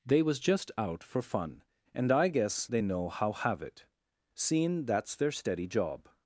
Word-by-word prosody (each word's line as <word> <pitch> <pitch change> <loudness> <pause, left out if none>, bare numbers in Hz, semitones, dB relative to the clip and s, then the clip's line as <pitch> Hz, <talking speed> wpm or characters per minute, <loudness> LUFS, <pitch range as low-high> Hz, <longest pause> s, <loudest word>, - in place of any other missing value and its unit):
They 140 +4 +6
was 155 -4 +1
just 185 +8 +2
out 90 -6 -3
for - - -3
fun, - - -5 0.3
and 125 +1 +1
I 170 +7 +6
guess 105 - +1
they 115 -2 0
know 90 -4 -1
how 105 +5 -1
have - - -1
it, - - -13 0.5
seein' 160 0 +1
that's 120 - -1
their 145 +1 +1
steady 90 -10 -3
job. 90 - -2
125 Hz, 180 wpm, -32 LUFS, 100-160 Hz, 0.5 s, They